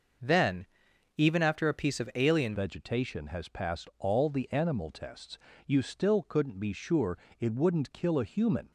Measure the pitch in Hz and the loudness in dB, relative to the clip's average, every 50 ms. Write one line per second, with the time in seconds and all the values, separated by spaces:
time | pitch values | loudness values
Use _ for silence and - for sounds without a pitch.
0 | _ _ _ _ 123 120 160 185 151 104 90 87 95 _ _ _ _ _ _ _ | _ _ _ _ 2 4 4 6 6 2 0 -4 -10 _ _ _ _ _ _ _
1 | _ _ _ - 151 160 156 170 165 156 156 - 160 156 147 - - 143 135 - | _ _ _ 4 4 4 4 4 2 2 2 2 0 -2 0 0 -2 -2 -2 -2
2 | 120 - - 123 131 147 165 160 131 110 104 101 98 95 - 85 - - 117 123 | -6 -4 0 2 4 4 4 4 2 0 -2 -2 -4 -4 -6 -10 -6 -4 -2 -2
3 | 131 - - 87 76 73 90 90 82 - _ - 95 85 85 - - - _ _ | -2 -4 -6 -8 -8 -6 -8 -8 -8 -8 _ -6 -4 -4 -4 -6 -8 -18 _ _
4 | - 98 104 120 147 156 139 135 120 - - 139 170 175 143 101 80 78 - - | -2 0 2 2 0 0 0 -4 -4 -2 -2 0 0 0 0 -2 -4 -6 -8 -12
5 | - - - - - - - - - - - - _ - 139 139 120 - - - | -12 -12 -12 -16 -18 -18 -18 -20 -20 -20 -20 -20 _ 0 2 2 2 0 -6 -2
6 | 185 196 214 202 156 _ - 151 147 135 101 95 104 104 95 - - - 175 156 | 0 2 2 2 -2 _ -2 -2 -2 -2 -4 -4 -4 -4 -4 -6 -2 0 2 2
7 | 117 90 87 - - - - _ 117 117 110 127 156 185 175 160 135 - - - | 2 0 -2 -6 -10 -20 -8 _ -2 -2 0 2 2 2 2 2 -2 -2 -6 -4
8 | - 175 160 143 113 - - 202 226 233 156 - - - | -2 0 0 0 0 -2 -2 0 2 2 2 0 -2 -6